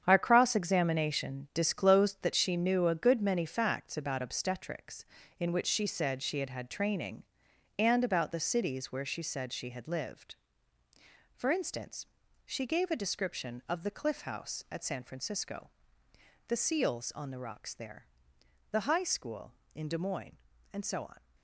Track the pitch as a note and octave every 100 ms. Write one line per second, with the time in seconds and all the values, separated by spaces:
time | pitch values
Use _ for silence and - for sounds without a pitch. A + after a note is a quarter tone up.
0 | - F#3+ - A#3+ B3 G#3 E3+ F#3 E3+ D#3+
1 | D3+ - C3+ C3+ C#3 - E3 - F#3+ G3
2 | G3+ - E3 - - F3 F3+ F#3+ F3 E3
3 | A#3+ B3 G3+ F#3 D#3+ - A3 - - -
4 | C#3+ C3 B2 - - F#3 - - - -
5 | - - - _ F3 E3+ - - G#3 -
6 | D3 C3 - D3 C3+ C3 B2 - G#3 G3
7 | G#2 A2 - _ _ _ _ - A3+ B3
8 | A#3+ F3+ D#3 E3 - A#3+ F#3 C3 - C3
9 | C#3 - D#3+ C#3 B2+ - B2 A#2+ C3+ E3
10 | A2+ A#1+ - - _ _ _ _ _ -
11 | - - _ _ B3+ F4+ - - - -
12 | - _ _ _ - - C4 E4 F#4 C#4
13 | G3 - F#3 - B2+ B2 - E3+ F#3+ -
14 | D4+ - - A2 - - - E3 - C3
15 | B2 C3 - - - - - _ _ _
16 | _ - - _ - A#3+ - D#4+ G3 A#2+
17 | - - C#3+ C3 A#2+ G#2+ - - A2 -
18 | - _ _ _ _ _ _ G#3+ G3+ E4+
19 | F#4 - A#2+ G#2 A2 - _ - D#3 D#3+
20 | F#3+ E3 G#2 - _ _ - G3+ - E3+
21 | A2 - _ _